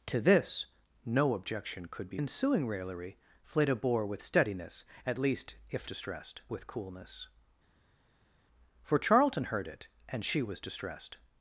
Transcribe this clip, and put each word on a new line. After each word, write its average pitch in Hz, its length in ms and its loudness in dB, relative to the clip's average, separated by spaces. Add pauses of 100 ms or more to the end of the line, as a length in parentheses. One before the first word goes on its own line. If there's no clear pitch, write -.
To 127 140 0
this 165 460 4 (380)
no 131 280 4
objection 95 540 -6
could 92 220 -8
be 92 100 -4
ensuing 151 520 2
raillery 92 500 -4 (260)
Fleda 139 320 2
bore 113 300 2
with 101 160 -4
steadiness 98 640 2 (220)
at 123 120 0
least 135 380 0 (140)
if - 200 -6
distressed - 640 -10
with - 180 -8
coolness; 95 640 -10 (1500)
for - 160 2
Charlton 226 480 4
heard 101 220 -4
it, - 200 -12 (200)
and 113 160 -4
she - 180 0
was 101 180 -4
distressed. - 580 -10 (220)